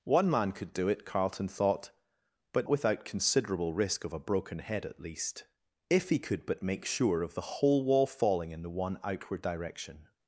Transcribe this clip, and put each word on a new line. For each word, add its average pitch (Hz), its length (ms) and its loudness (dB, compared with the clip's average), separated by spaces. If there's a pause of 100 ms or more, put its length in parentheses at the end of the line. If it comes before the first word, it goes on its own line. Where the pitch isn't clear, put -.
One 170 280 4
man 107 200 2
could 92 220 -10
do 90 140 2
it, 101 180 0
Carlton 95 420 0
thought, - 440 0 (600)
but 127 140 0
without 120 360 0
considerable 95 680 0
risk 95 320 0
of 82 80 -6
a 80 80 -6
broken 92 400 -2
head 107 260 -6
at - 140 -12
least. - 460 -10 (440)
If 185 200 4
he 160 80 4
could - 280 -4
but - 160 -2
make 95 220 -2
sure 90 380 2
of 82 120 -4
the - 240 -8
whole 143 260 4
wall 135 220 4
falling 90 460 0
in 80 100 -8
the 85 80 -6
one 92 320 -2
outward 98 400 -6
direction! 82 680 -6 (200)